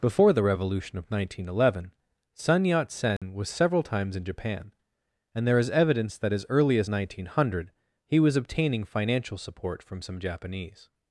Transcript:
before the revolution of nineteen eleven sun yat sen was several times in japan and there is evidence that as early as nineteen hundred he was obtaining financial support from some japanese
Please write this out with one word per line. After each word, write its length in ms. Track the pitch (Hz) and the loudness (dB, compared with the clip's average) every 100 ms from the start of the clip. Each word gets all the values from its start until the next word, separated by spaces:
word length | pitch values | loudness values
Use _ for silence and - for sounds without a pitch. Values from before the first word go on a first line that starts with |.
before 320 | 120 - 202 | 2 6 6
the 80 | 135 | 6
revolution 560 | 101 95 95 98 - 92 | 2 2 0 -2 -4 -10
of 140 | 82 | -4
nineteen 360 | 104 95 - 90 | -4 -4 -6 -6
eleven 460 | 95 127 95 90 _ _ _ _ | 2 2 2 -12 _ _ _ _
sun 320 | - - 175 | -6 0 2
yat 240 | 190 165 139 | 4 0 -2
sen 460 | - 120 101 95 | -2 -2 -2 -4
was 140 | 98 98 | -6 -8
several 340 | - 170 175 | 0 2 2
times 320 | - 104 98 | 0 -2 -2
in 100 | 95 | -4
japan 480 | 90 - 113 98 107 _ _ _ _ _ _ | -6 -6 -6 -6 -10 _ _ _ _ _ _
and 120 | 113 120 | -2 2
there 120 | 123 | 2
is 100 | 120 | 2
evidence 480 | 160 165 120 110 - | 2 2 2 -2 -4
that 160 | 104 | -2
as 140 | 101 - | -2 0
early 300 | 139 143 120 | 2 4 4
as 100 | 101 | 2
nineteen 400 | 101 95 - 90 | -2 -4 -8 -4
hundred 460 | - 135 90 85 _ _ _ _ | 0 0 -2 -6 _ _ _ _
he 140 | 156 | 4
was 160 | 156 139 | 4 2
obtaining 480 | 131 - 156 117 | -2 -2 -2 -2
financial 540 | 101 107 107 127 - 98 | -4 -2 0 0 -2 -10
support 440 | - - 90 85 | -12 -8 -8 -8
from 220 | - 95 | -10 -12
some 160 | - 92 | -10 -6
japanese 720 | 92 85 90 92 87 - - _ _ | -6 -6 -8 -8 -10 -16 -20 _ _